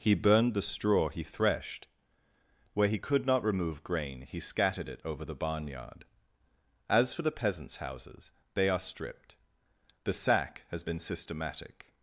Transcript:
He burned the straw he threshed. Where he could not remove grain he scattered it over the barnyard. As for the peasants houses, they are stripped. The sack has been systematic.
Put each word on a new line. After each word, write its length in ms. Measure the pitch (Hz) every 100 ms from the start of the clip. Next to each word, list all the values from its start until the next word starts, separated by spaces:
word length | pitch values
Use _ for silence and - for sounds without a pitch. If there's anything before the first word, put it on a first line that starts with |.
He 140 | 110
burned 400 | 92 104 107 120
the 80 | 104
straw 460 | - - 104 98 78
he 120 | 82
threshed. 640 | 82 - 107 80 - - - _ _ _ _ _ _ _ _
Where 140 | 104 104
he 100 | 107
could 260 | - 143
not 200 | 127 131
remove 400 | 107 95 85 76
grain 400 | - 85 71 65
he 160 | 67 85
scattered 500 | - - 98 95 69
it 140 | 64
over 220 | 82 73
the 100 | 78
barnyard. 720 | 73 80 80 76 65 58 - - _ _ _ _ _ _ _ -
As 240 | 107 127
for 100 | -
the 100 | 151
peasants 440 | - 113 85 71 -
houses, 480 | 67 65 - - - _ _
they 140 | - 95
are 100 | 92
stripped. 560 | - - 67 - _ - _ _ _ _ - _
The 80 | -
sack 500 | - - 107 71 - _
has 160 | 85
been 160 | - 82
systematic. 920 | - 87 - 80 80 - - _ - _